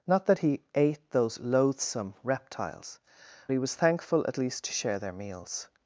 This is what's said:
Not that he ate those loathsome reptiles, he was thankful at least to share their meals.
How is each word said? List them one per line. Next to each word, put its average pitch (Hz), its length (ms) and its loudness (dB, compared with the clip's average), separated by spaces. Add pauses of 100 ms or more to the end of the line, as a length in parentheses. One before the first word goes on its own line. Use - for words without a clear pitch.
Not 185 180 4
that 196 140 6
he 147 220 2 (140)
ate 147 360 2
those 117 280 2
loathsome 127 840 0
reptiles, - 760 -6 (520)
he 131 80 0
was 131 160 -4
thankful 165 540 2
at 127 100 -2
least 127 280 -4
to - 80 -8
share 104 260 -2
their 95 140 -8
meals. 92 560 -12 (160)